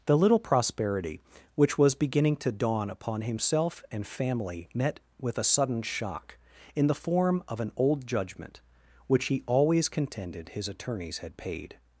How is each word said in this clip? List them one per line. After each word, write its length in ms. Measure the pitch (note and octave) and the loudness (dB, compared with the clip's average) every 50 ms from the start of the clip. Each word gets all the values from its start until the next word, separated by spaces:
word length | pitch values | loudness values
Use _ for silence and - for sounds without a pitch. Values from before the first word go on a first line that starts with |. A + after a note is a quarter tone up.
| _ | _
The 120 | - D3 | 4 4
little 220 | D3+ F#3 G#3+ A#3 A3 | 6 8 6 6 4
prosperity 800 | - - D3 B2+ A#2 - - - A2 G2+ G2+ G2 F2 D#2+ D#2 E2 _ _ - - - _ _ | 4 4 2 2 2 0 -2 -2 -2 0 0 -2 -2 -4 -8 -10 _ _ -20 -20 -20 _ _
which 220 | - D3 C#3+ - | 2 2 4 6
was 180 | - C#3+ C#3 C3+ | 4 4 4 4
beginning 420 | - D#3 C3+ B2 C#3+ D3+ D3+ D3+ | 2 -2 0 2 2 2 2 0
to 140 | - - C3 | 0 -2 -4
dawn 380 | G#2+ G2+ B2 A2+ A2+ A2 G#2 G2+ | -2 0 0 0 0 0 -2 -4
upon 320 | G2 _ - A#2 A2 G#2+ | -6 _ -6 -6 -4 -4
himself 640 | A2 A#2+ A2+ A2 - - D#3 D#3 E3 E3+ - - - _ | -4 -4 -4 -4 -2 -2 0 0 0 -2 -4 -8 -14 _
and 140 | - A2+ G2+ | -8 -8 -8
family 640 | - - - C3 B2+ B2+ A#2 G#2 F2+ F2 E2+ F2 - - | -8 -6 -4 -2 -2 -2 -2 -4 -4 -6 -8 -12 -8 -4
met 260 | A#2+ B2+ D3 - - _ _ _ - | -2 -2 -2 -2 -6 _ _ _ -6
with 180 | C3 A#2+ - | -6 -4 -4
a 60 | - A2+ | -2 0
sudden 380 | - - - C#3 B2+ B2 A2+ A2+ | 0 2 2 2 0 0 -4 -4
shock, 540 | - - - A#2 G2+ E2 - - - - _ _ _ - - - - _ | -6 -6 -6 -6 -6 -6 -8 -10 -14 -20 _ _ _ -20 -20 -20 -8 _
in 120 | D3+ C#3+ | 2 2
the 80 | D3 C#3+ | 2 2
form 480 | - - E3+ E3+ F3+ F3+ F3+ F3+ F3+ - | 0 -2 0 0 2 2 2 0 -2 -4
of 120 | - A2+ A2 | -6 -6 -6
an 120 | A#2 G#2 - | -6 -6 -2
old 320 | - B2+ C#3 D3+ C#3+ B2+ | 0 2 2 2 0 -2
judgment, 540 | A#2 B2 G#2+ F#2+ F#2 - - E2 - - - _ _ _ _ _ _ _ - - | -4 -2 -2 -2 -4 -8 -14 -14 -16 -16 -20 _ _ _ _ _ _ _ -20 0
which 180 | - C3+ B2+ - | 2 2 2 4
he 180 | - C3+ C3+ - | 0 -2 -2 0
always 440 | - B2 C3 D3 D#3 E3 E3 D#3+ - | 2 4 4 4 4 4 2 2 0
contended 600 | - D#3 D3 - - G#2+ F#2 F2 - F2 D#2+ - | -2 -2 -4 -2 -4 -8 -8 -8 -8 -10 -12 -8
his 180 | - G#2+ G2+ | -8 -8 -8
attorneys 520 | G#2 G2 - - B2+ A#2+ G2 F2 E2 D#2 - | -8 -10 -8 -6 -6 -6 -6 -6 -8 -8 -10
had 180 | - D#2+ D#2+ | -10 -12 -12
paid. 400 | - - G2 E2+ D#2 D#2+ F2+ - - _ _ _ _ | -10 -8 -6 -6 -6 -8 -12 -16 -20 _ _ _ _